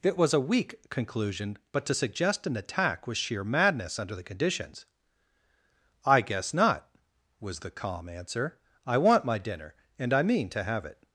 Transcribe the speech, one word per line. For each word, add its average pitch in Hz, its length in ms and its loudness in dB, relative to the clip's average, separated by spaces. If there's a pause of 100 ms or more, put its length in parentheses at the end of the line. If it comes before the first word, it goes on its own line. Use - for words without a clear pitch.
It 185 140 2
was 165 160 4
a 156 60 6
weak 175 500 0
conclusion, 104 680 -4 (120)
but 143 140 -2
to - 80 0
suggest 165 560 0
an 135 80 -2
attack 117 500 -2
was 113 120 -6
sheer 101 260 -4
madness 135 560 0
under 104 160 -6
the 92 80 -10
conditions. 101 640 -4 (1160)
"I 135 160 8
guess 98 340 -4
not," 180 400 0 (460)
was 98 200 -8
the 92 100 -10
calm 87 360 -8
answer. 90 520 -6 (280)
"I 123 120 2
want 214 260 6
my 113 140 0
dinner, 90 360 -8 (240)
and 123 140 0
I 139 100 4
mean 180 280 2
to 101 140 -4
have 107 200 -2
it." - 180 -14 (120)